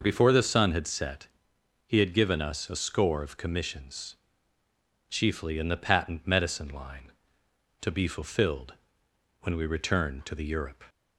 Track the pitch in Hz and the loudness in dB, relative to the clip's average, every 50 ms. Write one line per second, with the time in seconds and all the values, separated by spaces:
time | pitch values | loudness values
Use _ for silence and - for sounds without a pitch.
0 | - 104 101 - 120 127 131 131 113 - - 117 107 95 82 85 76 - - - | 0 -2 4 6 6 8 8 6 4 4 4 4 4 4 2 0 -2 -4 -4 -4
1 | 80 69 71 - - _ _ _ _ _ _ _ _ _ _ _ _ _ - 107 | -4 -6 -6 -12 -18 _ _ _ _ _ _ _ _ _ _ _ _ _ 4 4
2 | 101 90 85 110 110 92 90 78 76 73 73 - - - 76 - - - - - | 4 4 4 2 4 4 2 0 0 -4 -4 -6 -8 -8 -6 -6 -6 -2 2 2
3 | 101 87 78 73 73 76 - - - 82 85 90 - - - 71 67 67 - - | 2 2 2 -2 -4 -8 -10 -8 -6 -4 -4 -4 -4 -6 -10 -12 -14 -14 -14 -14
4 | - - - _ _ _ _ _ _ _ _ _ _ _ _ _ _ _ _ _ | -14 -14 -16 _ _ _ _ _ _ _ _ _ _ _ _ _ _ _ _ _
5 | _ _ - - 113 107 87 - - 80 78 78 80 82 87 - - - 98 90 | _ _ -2 0 0 0 0 -2 -6 -4 -4 -2 0 -2 -2 -2 2 2 4 4
6 | 82 - 82 78 - 95 92 95 90 82 - - 78 71 69 69 67 69 69 67 | 4 -2 -8 -6 0 2 2 2 2 0 -4 -6 -8 -10 -10 -12 -12 -12 -14 -16
7 | 67 - _ _ _ _ _ _ _ _ _ _ _ _ _ _ - 110 82 98 | -18 -20 _ _ _ _ _ _ _ _ _ _ _ _ _ _ -6 -4 0 0
8 | 92 82 - - 73 - - - 107 85 71 67 67 - - _ _ _ _ _ | -2 0 -2 -6 -10 -4 2 2 2 2 0 -4 -10 -16 -20 _ _ _ _ _
9 | _ _ _ _ _ _ _ _ - 95 87 82 80 78 80 78 - - 101 92 | _ _ _ _ _ _ _ _ -6 -4 -2 -2 -2 -2 -2 -4 0 0 0 2
10 | 82 73 67 67 - - - 73 76 73 80 80 71 67 - _ - - _ _ | 0 -2 -6 -10 -10 -10 -8 -8 -6 -4 -4 -4 -6 -8 -12 _ -20 -20 _ _
11 | _ _ _ | _ _ _